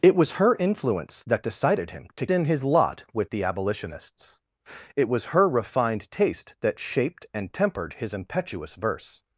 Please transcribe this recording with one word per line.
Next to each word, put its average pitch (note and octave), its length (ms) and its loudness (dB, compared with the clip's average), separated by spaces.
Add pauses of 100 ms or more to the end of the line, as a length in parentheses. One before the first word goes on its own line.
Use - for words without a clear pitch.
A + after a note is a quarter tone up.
It F#3 120 8
was E3+ 260 2
her A3+ 140 4
influence C3+ 720 -2
that A2 180 0
decided C3 460 0
him D2+ 260 -14
to B2+ 160 -4
in F3+ 140 2
his C#3+ 180 2
lot C3+ 400 2 (100)
with G#2+ 160 -2
the G2+ 140 -2
abolitionists. F#2 960 -6 (560)
It C3 140 2
was A#2+ 260 -2
her F#3+ 140 6
refined A2+ 640 0
taste - 480 -2
that G#2+ 180 0
shaped - 540 -2
and G2+ 200 -6
tempered C3 420 -2
his G#2+ 180 -6
impetuous F#2+ 600 -6
verse. - 500 -6 (140)